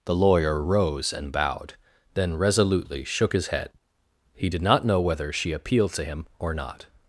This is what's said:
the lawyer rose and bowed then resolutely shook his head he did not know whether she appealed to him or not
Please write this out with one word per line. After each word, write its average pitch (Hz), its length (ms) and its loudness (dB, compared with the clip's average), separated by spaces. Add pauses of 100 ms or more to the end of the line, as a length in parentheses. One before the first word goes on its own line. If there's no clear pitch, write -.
the 87 100 0
lawyer 82 480 4
rose 80 500 0
and 71 180 -8
bowed 71 440 -4 (380)
then 87 220 -2
resolutely 95 680 2
shook - 300 -2
his 87 140 0
head - 240 -6 (640)
he - 160 -2
did 85 140 -2
not 120 240 4
know 98 140 4
whether 76 320 -2
she - 200 -4
appealed 101 420 0
to 80 100 -4
him 73 220 -8 (120)
or 82 160 -4
not 71 320 -8 (220)